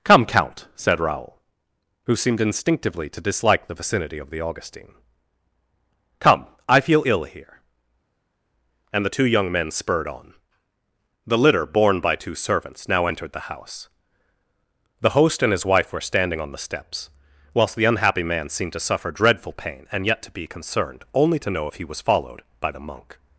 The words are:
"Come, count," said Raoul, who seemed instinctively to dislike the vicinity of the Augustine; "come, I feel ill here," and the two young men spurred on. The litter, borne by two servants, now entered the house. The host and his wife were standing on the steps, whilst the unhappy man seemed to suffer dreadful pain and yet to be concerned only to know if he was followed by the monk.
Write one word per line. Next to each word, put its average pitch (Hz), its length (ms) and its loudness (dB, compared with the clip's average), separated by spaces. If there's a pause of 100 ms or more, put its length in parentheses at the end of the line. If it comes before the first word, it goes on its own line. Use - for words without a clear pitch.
"Come, 151 220 8
count," - 500 0
said 85 240 2
Raoul, 73 400 -4 (640)
who 123 100 2
seemed 117 260 0
instinctively 104 680 -2
to - 120 -14
dislike 101 460 2
the 87 80 -8
vicinity 80 420 -6
of 71 140 -14
the 78 100 -8
Augustine; - 540 -10 (1200)
"come, 90 280 4 (200)
I 135 140 6
feel 151 240 4
ill 98 200 2
here," - 360 -18 (1300)
and 101 120 -2
the 98 80 -2
two 131 120 0
young 104 260 2
men 85 200 -2
spurred 80 360 -4
on. 65 280 -14 (880)
The 113 140 0
litter, 110 260 4
borne 98 360 4
by 82 140 0
two 82 200 -10
servants, - 540 -4
now 90 180 2
entered 82 260 -6
the - 160 -12
house. - 400 -14 (1120)
The 113 120 2
host 151 300 4
and 117 100 2
his 92 140 -2
wife 95 280 2
were 80 80 -6
standing 90 380 -2
on 73 120 -8
the 67 60 -12
steps, - 520 -12 (440)
whilst 110 220 2
the 110 100 2
unhappy 104 380 2
man 82 260 -4
seemed 87 240 -6
to 82 60 -8
suffer 87 320 -4
dreadful 104 420 0
pain 71 380 -12
and 95 140 -4
yet 113 180 -2
to - 80 -18
be 82 160 -10
concerned 80 560 -6 (100)
only 151 260 2
to - 100 -6
know 80 180 -4
if 73 80 -10
he - 100 -12
was 76 180 -12
followed 73 400 -2 (180)
by 76 120 -4
the 71 80 -16
monk. 71 400 -16 (200)